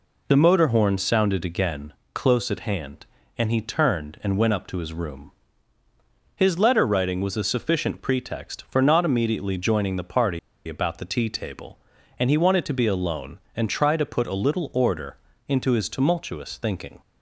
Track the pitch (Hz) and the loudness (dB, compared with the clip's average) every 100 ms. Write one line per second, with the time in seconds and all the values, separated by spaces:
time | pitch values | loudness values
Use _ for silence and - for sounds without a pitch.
0 | _ _ _ 139 170 180 151 113 104 95 | _ _ _ 2 4 4 2 2 2 0
1 | - 113 104 98 90 85 90 73 73 _ | 0 0 2 0 -4 -2 -2 -4 -12 _
2 | _ - 135 123 - 104 - 95 69 69 | _ -2 2 2 0 -6 -4 -4 -6 -14
3 | - _ _ - 110 113 107 - 147 85 | -20 _ _ -4 -2 -2 -2 0 2 2
4 | 76 - 101 98 113 98 - 92 80 80 | -4 -6 -2 2 2 0 -2 -6 -4 -4
5 | 80 67 73 _ _ _ _ _ _ _ | -6 -8 -16 _ _ _ _ _ _ _
6 | _ _ _ _ 190 170 220 247 127 98 | _ _ _ _ 0 4 4 4 4 2
7 | 92 92 98 107 101 120 - - 110 90 | 2 0 0 -2 -2 -2 0 0 0 -4
8 | - 131 - 69 - - - 131 135 165 | -2 -2 -2 -10 -8 -14 -4 2 4 4
9 | 175 120 113 98 98 95 113 107 98 92 | 2 2 2 0 -2 -2 2 2 2 -2
10 | 87 127 110 85 _ _ 80 76 85 - | -2 0 0 -2 _ _ -12 -4 -4 -4
11 | 92 - 113 - 73 69 - - _ _ | -4 -2 -2 -4 -10 -10 -14 -18 _ _
12 | _ _ 127 151 175 190 - 127 113 92 | _ _ 0 4 4 2 0 0 2 2
13 | 87 78 69 - _ - 113 - 147 156 | 0 -4 -8 -14 _ -4 -2 0 0 2
14 | 147 - 120 98 120 180 151 127 120 80 | -2 -2 -2 0 0 0 -4 0 0 0
15 | 71 - _ _ - 135 131 117 101 - | -6 -14 _ _ -2 0 2 0 0 0
16 | 143 170 - 78 67 - 110 92 - - | 0 0 -4 -10 -10 -6 -4 -4 -8 -14
17 | _ _ | _ _